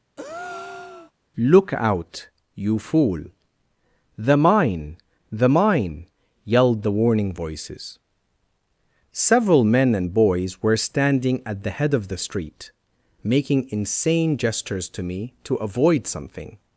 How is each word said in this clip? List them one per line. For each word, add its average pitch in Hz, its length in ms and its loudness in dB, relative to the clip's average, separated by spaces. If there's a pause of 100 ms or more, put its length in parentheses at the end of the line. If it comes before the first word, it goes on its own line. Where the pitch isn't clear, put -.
(1400)
"Look 170 360 4
out, 101 560 -4 (240)
you 104 260 -2
fool! 101 460 0 (920)
The 135 200 2
mine! 127 580 2 (380)
The 123 160 2
mine!" 135 560 0 (400)
yelled 117 360 4
the 104 120 0
warning 107 400 2
voices. - 640 -12 (1120)
Several 196 540 4
men 123 300 4
and 90 180 -2
boys 92 500 2
were 110 140 2
standing 131 680 0
at 101 180 -8
the 98 120 -6
head 143 220 0
of 101 140 -4
the 95 100 -6
street, - 520 -8 (520)
making 135 480 0
insane 160 680 -2
gestures 107 520 -4
to - 120 -10
me 92 320 -6 (120)
to 135 100 -2
avoid 120 500 0
something. - 540 -12 (180)